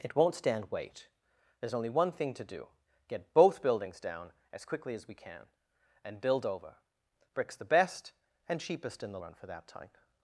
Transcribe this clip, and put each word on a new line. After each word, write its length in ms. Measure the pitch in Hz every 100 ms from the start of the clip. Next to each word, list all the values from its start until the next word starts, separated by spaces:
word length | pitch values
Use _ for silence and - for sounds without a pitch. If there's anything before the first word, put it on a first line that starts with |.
It 120 | 123
won't 180 | - 170
stand 360 | - 139 110 98
weight. 380 | 90 69 - - _ _ _ _ _
There's 160 | 117
only 140 | 120 113
one 220 | 135 180
thing 220 | - 143
to 100 | 117
do: 260 | 98 85 - _ _ _ _
get 260 | 110 -
both 260 | 156 185 190
buildings 380 | 139 113 98 87
down 340 | 92 85 87 _ _
as 140 | 101
quickly 300 | - 156 131
as 120 | 110 -
we 60 |
can, 320 | 101 - 80 50 _ _ _ _ _
and 160 | 101 104
build 240 | 127 131
over. 340 | 117 92 80 - _ _ _ _ _
Brick's 200 | - -
the 100 | -
best 480 | 104 160 185 - - _ _ _ -
and 100 | 165
cheapest 440 | - 165 123 -
in 80 | 110
the 100 | 95
run 160 | 85
for 120 | 80 92
that 200 | 85 -
type." 300 | - 95 _ _ _